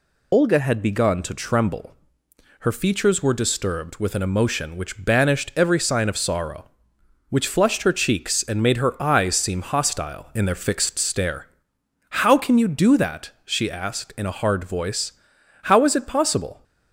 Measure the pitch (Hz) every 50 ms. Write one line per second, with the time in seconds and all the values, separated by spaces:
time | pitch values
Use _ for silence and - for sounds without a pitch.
0 | _ _ _ _ _ _ - 247 294 233 175 147 131 131 120 110 101 110 101 120
1 | 117 107 92 87 85 - - - - - 123 117 117 101 82 - - - - _
2 | _ _ _ _ _ _ _ _ _ _ _ _ - 117 113 - - 190 202 202
3 | - 202 190 - - 135 123 113 117 - - - - 95 85 82 78 85 - -
4 | 107 98 - 104 95 95 95 104 117 120 - - 80 78 82 90 90 - - 104
5 | 92 - 113 123 139 143 143 139 - - - 156 175 170 175 165 - - 139 117
6 | 110 107 - - - - 85 85 82 78 71 - - _ _ _ _ _ _ _
7 | _ _ _ _ _ _ 131 135 - - - 175 190 226 - - - 190 - -
8 | - - 113 82 - - - - - - 107 107 113 123 127 117 135 127 - -
9 | 139 151 147 117 95 92 87 - - - 92 90 87 - - 143 143 - - -
10 | 78 76 71 - - - - 110 101 92 87 - - - 95 - - - - -
11 | - - - - 92 87 71 69 - _ _ _ _ _ _ _ _ _ _ _
12 | _ _ - - - 220 262 285 - - 247 233 233 196 147 - 175 233 285 240
13 | - 82 78 - - - _ _ _ - - - 113 92 73 87 92 101 - -
14 | - - - - 104 95 - - - 107 101 95 87 - 92 87 85 95 104 -
15 | - - _ _ _ _ _ _ _ _ _ _ - - 190 220 277 294 - 277
16 | - - - 269 311 - - 117 80 - - _ _ _ _ _ _ _